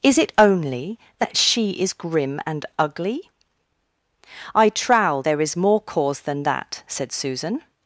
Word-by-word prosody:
Is 275 Hz, +2 st, +6 dB
it 325 Hz, -, +2 dB
only 185 Hz, -, +3 dB, 0.2 s
that -, -, -2 dB
she 220 Hz, -4 st, +4 dB
is 185 Hz, +1 st, 0 dB
grim 155 Hz, -4 st, -3 dB
and 150 Hz, -1 st, -6 dB
ugly?" 175 Hz, -, -3 dB, 1.2 s
"I 215 Hz, 0 st, +7 dB
trow 215 Hz, -, +2 dB
there 150 Hz, +1 st, 0 dB
is 155 Hz, +2 st, -1 dB
more 205 Hz, +4 st, +3 dB
cause 140 Hz, -8 st, -3 dB
than 145 Hz, -1 st, -5 dB
that," 145 Hz, -1 st, -4 dB
said -, -, -6 dB
Susan. 145 Hz, -, -5 dB
170 Hz, 145 wpm, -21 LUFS, 145-215 Hz, 1.2 s, I